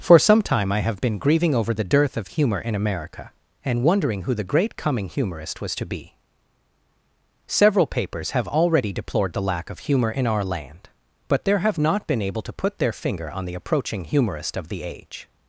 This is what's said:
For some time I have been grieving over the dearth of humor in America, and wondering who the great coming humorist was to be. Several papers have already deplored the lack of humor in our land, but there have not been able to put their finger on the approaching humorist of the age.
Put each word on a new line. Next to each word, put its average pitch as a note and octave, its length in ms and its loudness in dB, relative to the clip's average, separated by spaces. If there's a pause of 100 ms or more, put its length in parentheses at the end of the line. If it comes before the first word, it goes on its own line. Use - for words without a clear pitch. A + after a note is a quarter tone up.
For E3+ 160 10
some G#3+ 240 6
time G#2 300 0
I G#2 80 0
have G2+ 240 -2
been A2 160 0
grieving D#3 360 2
over A2+ 200 0
the G2+ 100 -2
dearth C#3 320 2
of G#2 120 -6
humor A2+ 340 0
in A#2 120 -2
America, G2 580 -4 (340)
and A#2+ 180 0
wondering C#3+ 380 2
who A#2 120 -2
the G2+ 140 -4
great F3+ 300 0
coming A2+ 320 -2
humorist F2 500 -6
was G2+ 160 -6
to - 80 -6
be. E2+ 300 -8 (1300)
Several G3+ 400 4
papers F2 440 -4
have A#2+ 180 -2
already D3 460 2
deplored G2 400 -2
the G#2+ 80 -2
lack F#2 260 -2
of F2 120 -10
humor B2 300 0
in B2+ 160 -2
our G#2+ 180 0
land, D#2+ 440 -6 (400)
but - 160 0
there G3 140 2
have F#3+ 200 0
not D#3+ 300 0
been A#2+ 140 0
able G2 220 -2
to - 80 -8
put - 280 -4
their A#2+ 140 0
finger E2 360 -4
on F#2 140 -6
the F2+ 100 -6
approaching G2 520 -4
humorist G2 500 0
of E2 140 -6
the F2+ 140 -6
age. - 440 -12 (200)